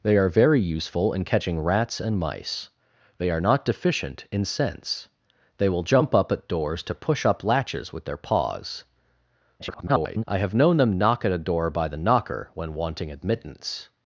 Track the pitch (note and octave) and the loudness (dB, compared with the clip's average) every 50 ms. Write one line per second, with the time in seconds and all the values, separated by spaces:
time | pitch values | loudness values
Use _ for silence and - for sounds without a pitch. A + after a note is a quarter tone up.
0 | - G#2+ G#2 G2+ F#2+ F#2 E2 G#2 A#2+ D3+ D#3 C3 G2 E2+ D#2+ D#2+ - - - F2 | 4 4 4 6 4 4 6 6 6 6 6 4 2 0 -2 -2 -4 -4 -2 0
1 | F#2 A2 - F#2+ F2+ - - G#2 - F#2 E2+ D#2+ D#2 E2+ F#2+ G#2+ A2+ A2+ - - | 0 2 0 0 0 0 0 0 0 0 -2 0 0 2 2 2 2 0 -4 -6
2 | - A2+ G#2+ F#2 E2 D2+ G1+ G1+ - - - - - - _ _ _ _ _ _ | -4 -2 0 0 -2 -2 -4 -6 -10 -10 -10 -10 -12 -16 _ _ _ _ _ _
3 | _ _ _ _ F2+ F2+ E2 E2 E2+ G2+ B2+ C#3+ - - - - - F3+ D#3 - | _ _ _ _ -2 0 0 2 2 2 2 2 2 -2 -2 0 -2 -2 -2 -2
4 | - C#2 C2+ - - _ - G2+ G2+ - - - C#3+ G2 - - - - - - | -6 -8 -10 -12 -12 _ -2 -2 -2 -2 -2 -2 -4 -4 -4 -8 -10 -10 -10 -10
5 | - _ _ _ _ _ _ _ _ _ _ _ G2+ G2 F#2 F2 E2+ - C3+ D3+ | -10 _ _ _ _ _ _ _ _ _ _ _ 0 2 2 0 2 4 4 4
6 | D#3+ C#3+ - G2+ F#2 - G#2 - _ - F#2 E2 D2+ D2+ E2 F2 - - F2 _ | 4 6 4 2 4 2 -2 -4 _ -4 -2 -2 -2 -2 -4 -6 -6 -8 -8 _
7 | - - D3+ - - A2+ G2 - - G#2 A#2 C#3 C3 - - C2 - - - C#2 | -2 -2 -2 2 2 0 0 2 0 0 2 2 0 -2 -8 -8 -8 -8 -12 -10
8 | - C#2+ C#2+ - - - A2 F#2 C2+ G#1 G1+ G1+ - - - - - _ _ _ | -8 -8 -8 -8 -4 0 0 0 0 -2 -4 -8 -10 -12 -14 -16 -18 _ _ _
9 | _ _ _ _ _ _ _ _ _ _ _ _ - - - - - - C#3 - | _ _ _ _ _ _ _ _ _ _ _ _ -12 -12 -12 -8 -2 0 0 0
10 | D2+ - - G#2+ A2 - G2+ F#2+ G#2 F2+ G2+ A#2 C#3+ F3 F3 D#3 C3 A2+ G2 F2+ | 0 -2 -4 -6 -4 -2 0 0 0 0 2 4 4 4 6 4 4 2 4 2
11 | G2+ A2 A#2+ - - G#2 F#2 E2+ D#2+ F#2 E2+ E2 E2 E2 D2 E2 D#2+ D#2 D2 D2+ | 2 2 2 2 0 -2 -2 0 -2 -2 -2 0 0 -2 -2 -2 -2 -2 -4 -2
12 | E2 G#2+ B2 A#2 - - B1+ G#1 - - _ E2 E2 E2 D#2 D#2+ E2 E2 E2 - | 2 2 2 2 2 -2 -8 -8 -8 -10 _ -8 -8 -6 -4 -4 -4 -4 -4 -6
13 | F2+ D#2 C#2+ C#2+ - F#2 A2+ - - D2+ C2 - - - - - - _ _ _ | -8 -10 -8 -6 -2 -2 -2 -2 -4 -14 -16 -12 -12 -12 -12 -12 -16 _ _ _
14 | _ | _